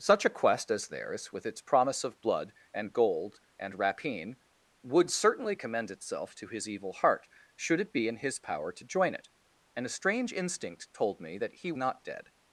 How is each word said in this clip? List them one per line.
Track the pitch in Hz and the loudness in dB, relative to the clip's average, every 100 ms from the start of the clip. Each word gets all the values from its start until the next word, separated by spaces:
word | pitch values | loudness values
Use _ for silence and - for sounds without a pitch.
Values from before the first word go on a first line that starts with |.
Such | - 202 | 6 6
a | - | 6
quest | - 113 110 - | 4 4 4 2
as | 104 - | -2 -2
theirs, | 69 52 101 - | -8 -6 -6 -6
with | 95 | -8
its | 113 - | -8 -10
promise | - 135 135 131 | 4 4 4 0
of | 131 - | -6 -2
blood, | 110 85 87 - _ | 0 0 -2 -12 _
and | - 104 | -8 -4
gold, | 120 113 82 101 - _ - | 4 4 4 -4 -12 _ -10
and | 98 95 | -10 0
rapine, | 98 - 156 85 90 131 _ _ _ _ | 0 0 -6 -6 -10 -12 _ _ _ _
would | 127 151 180 | 2 2 4
certainly | - 214 233 220 | 4 2 2 -4
commend | - 120 117 107 | -4 -4 -4 -4
itself | 95 - 78 95 | -10 -6 -6 -6
to | - 101 | -10 -10
his | 110 104 | -8 -6
evil | 101 98 | -6 -8
heart | - 160 101 - - - | 2 2 2 -4 -20 -20
should | - - 165 | -10 0 0
it | 208 | 0
be | - 110 | 0 -2
in | |
his | 117 139 - | -2 -4 -6
power | - 82 80 | -6 -6 -6
to | - | -10
join | - 185 180 | -6 0 2
it, | - - _ _ _ _ | 0 -12 _ _ _ _
and | - | -8
a | 123 | -6
strange | - 190 226 247 | -2 0 0 -2
instinct | - 180 - 87 85 - | -2 -4 -4 -8 -10 -18
told | - 110 92 | -2 -2 -2
me | 80 | -10
that | 95 113 | -6 -6
he | - 180 143 | -6 -6 -2
not | 131 - | -2 -4
dead. | - - - _ _ | -10 -12 -14 _ _